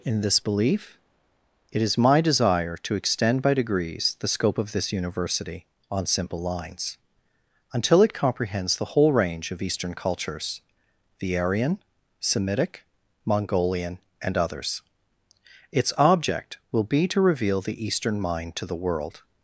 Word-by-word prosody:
In 110 Hz, -5 st, -2 dB
this 105 Hz, -1 st, +6 dB
belief, 110 Hz, -, -1 dB, 0.7 s
it 110 Hz, -, -1 dB
is 110 Hz, 0 st, +2 dB
my 135 Hz, +6 st, +6 dB
desire 90 Hz, -, +2 dB
to -, -, -4 dB
extend 120 Hz, +4 st, +3 dB
by 140 Hz, +1 st, +3 dB
degrees 95 Hz, -, -1 dB
the -, -, -4 dB
scope -, -, +2 dB
of 110 Hz, -1 st, -3 dB
this 100 Hz, 0 st, +1 dB
University 90 Hz, -2 st, -2 dB, 0.3 s
on 95 Hz, -2 st, -3 dB
simple 90 Hz, -2 st, +2 dB
lines, 90 Hz, 0 st, -5 dB, 0.8 s
until 165 Hz, -, +5 dB
it 220 Hz, +1 st, +5 dB
comprehends 110 Hz, -8 st, -1 dB
the 105 Hz, -, -7 dB
whole 150 Hz, +1 st, +6 dB
range 85 Hz, -9 st, 0 dB
of 90 Hz, -, -9 dB
Eastern 90 Hz, -1 st, -3 dB
cultures, 90 Hz, +1 st, -4 dB, 0.6 s
the 90 Hz, -2 st, -3 dB
Aryan, 115 Hz, -, -1 dB, 0.4 s
Semitic, 100 Hz, +1 st, +1 dB, 0.4 s
Mongolian 90 Hz, -4 st, -1 dB, 0.2 s
and 95 Hz, 0 st, -3 dB
others. 85 Hz, -2 st, -2 dB, 0.9 s
Its -, -, +3 dB
object 155 Hz, +2 st, +3 dB
will 110 Hz, -2 st, +1 dB
be 145 Hz, -, +1 dB
to 195 Hz, -, 0 dB
reveal 115 Hz, -, +2 dB
the 110 Hz, +3 st, -7 dB
Eastern 105 Hz, 0 st, -1 dB
mind 85 Hz, -1 st, -5 dB
to -, -, -5 dB
the 85 Hz, -2 st, -7 dB
world. 90 Hz, -1 st, -5 dB
100 Hz, 140 wpm, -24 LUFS, 90-120 Hz, 0.9 s, this